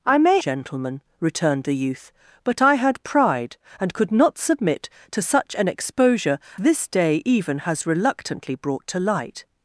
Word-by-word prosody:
"I 265 +2 +5
may 360 +6 +6
gentlemen," 130 - -5 0.2
returned 155 -4 0
the 140 0 0
youth, 135 0 -5 0.3
"but 245 0 -2
I 275 +2 +8
had 270 -1 0
pride, 225 - +1 0.2
and 190 -3 -3
could 220 -1 -1
not 290 +8 +4
submit 230 - -1 0.2
to 215 - -2
such 275 +6 +1
an 205 - 0
exposure 225 - +1 0.2
this 310 +10 +2
day 160 -5 +1
even 185 - 0
has 165 -1 -3
reluctantly 165 - -2
brought 135 0 -6
to 180 - -3
light. 215 - -3
190 Hz, 160 wpm, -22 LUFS, -, 0.3 s, I